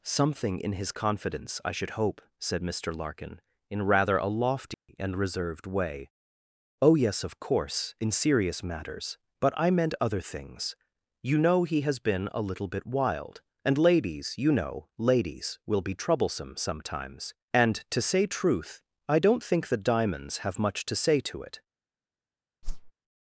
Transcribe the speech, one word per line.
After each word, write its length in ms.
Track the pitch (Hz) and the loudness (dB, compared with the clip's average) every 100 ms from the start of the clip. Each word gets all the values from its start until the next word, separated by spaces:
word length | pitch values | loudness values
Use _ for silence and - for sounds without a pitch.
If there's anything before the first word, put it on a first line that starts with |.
'Something 560 | - - 147 143 110 92 | -2 2 2 0 -2 -2
in 140 | 104 | -4
his 180 | 95 98 | -4 -4
confidence, 680 | - 107 104 95 76 - - | 0 0 0 -4 -6 -8 -6
I 80 | - | -6
should 200 | 95 98 | -4 -6
hope,' 300 | - 107 - _ _ | 0 -2 -2 _ _
said 240 | - 87 | -4 -2
Mister 320 | 87 - - | -2 -4 -6
Larkin, 480 | 80 78 - 78 85 _ _ _ | -6 -8 -8 -14 -14 _ _ _
in 120 | 101 | -4
rather 340 | 98 98 98 95 | 4 4 6 2
a 120 | 101 | 2
lofty 680 | 107 123 135 - - _ - | 0 0 0 -6 -14 _ -8
and 200 | 95 92 | -6 -2
reserved 480 | 98 92 85 80 95 | -2 -2 -4 -6 -6
way. 440 | 98 87 71 69 _ _ _ _ _ _ _ | -2 -2 -6 -14 _ _ _ _ _ _ _
'Oh, 140 | 143 165 | 4 6
yes, 260 | 113 - | 2 0
of 160 | 90 - | -6 -10
course, 560 | - 120 76 - - - | -2 0 0 -4 -6 -4
in 100 | 110 | -2
serious 540 | - 151 131 92 - | 0 2 4 2 -2
matters; 540 | 90 80 80 - - - _ _ | -6 -8 -8 -10 -10 -12 _ _
but 100 | 139 - | 0 2
I 120 | 170 | 2
meant 240 | 180 160 - | 2 0 0
other 220 | 117 104 | 0 0
things. 520 | - 76 67 62 - - _ _ _ _ | -4 -10 -12 -10 -10 -10 _ _ _ _
You 160 | 123 151 | 0 4
know 260 | 165 180 | 4 4
he 180 | 170 156 | 2 0
has 180 | 143 135 | 0 0
been 300 | 113 95 98 | 0 0 -2
a 80 | - | -2
little 280 | 101 92 98 | -4 -4 -4
bit 180 | 98 117 | -6 -4
wild; 560 | 131 127 78 73 - _ _ 135 | -2 0 -2 -8 -16 _ _ 0
and 120 | 139 | 6
ladies, 580 | 170 170 101 76 - - | 6 6 2 -6 -8 0
you 160 | 143 | 2
know, 340 | 131 71 65 - - | 2 0 -8 -12 0
ladies 640 | 117 127 85 - - - - | 4 4 2 -6 -10 -10 -2
will 160 | 104 | -2
be 120 | 92 | 0
troublesome 600 | 90 - 156 95 - 67 - | -6 -2 2 2 -2 -8 -6
sometimes; 800 | - 78 - 76 67 69 - - _ | -6 -6 -8 -10 -10 -12 -14 -14 _
and 320 | 123 117 104 - | 4 4 2 -2
to 100 | 127 | 0
say 260 | - 185 202 | 2 2 0
truth, 560 | - 180 98 - - _ _ - | 0 2 2 -2 -18 _ _ 0
I 140 | 156 | 4
don't 240 | 196 233 | 4 2
think 240 | - 175 170 | 2 -2 0
the 80 | 117 | 0
diamonds 640 | 110 113 110 73 69 - | 2 2 2 -2 -6 -4
have 200 | 101 - | -4 0
much 280 | 107 - - | -2 -2 -4
to 100 | 104 | 0
say 240 | - 147 | 2 2
to 220 | - 67 | 0 -8
it.' 180 | - - _ _ _ _ _ _ _ _ _ _ - - - _ _ _ | -12 -16 _ _ _ _ _ _ _ _ _ _ -4 -4 -8 _ _ _